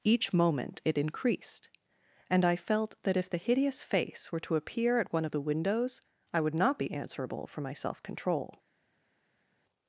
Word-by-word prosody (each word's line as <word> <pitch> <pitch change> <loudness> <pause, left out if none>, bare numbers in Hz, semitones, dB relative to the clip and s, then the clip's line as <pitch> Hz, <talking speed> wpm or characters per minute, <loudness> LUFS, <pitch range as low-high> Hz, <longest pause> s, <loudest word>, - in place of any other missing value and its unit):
Each 225 0 +4
moment 170 -7 +2
it 155 -1 +1
increased, 155 - -1 0.6
and 185 0 +4
I 175 0 +5
felt 215 +5 -1
that 190 -2 +2
if 185 0 0
the 175 - -1
hideous 260 +9 +2
face - - -1
were 165 - -2
to 165 - -1
appear 235 +10 +1
at 210 - -1
one 160 -1 +1
of 155 - -2
the 150 - -1
windows 195 - 0 0.3
I 165 - +3
would 155 0 0
not 265 - +4
be - - -2
answerable - - -6
for - - -9
my - - -5
self - - -5
control. - - -3
180 Hz, 175 wpm, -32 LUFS, 160-230 Hz, 0.6 s, I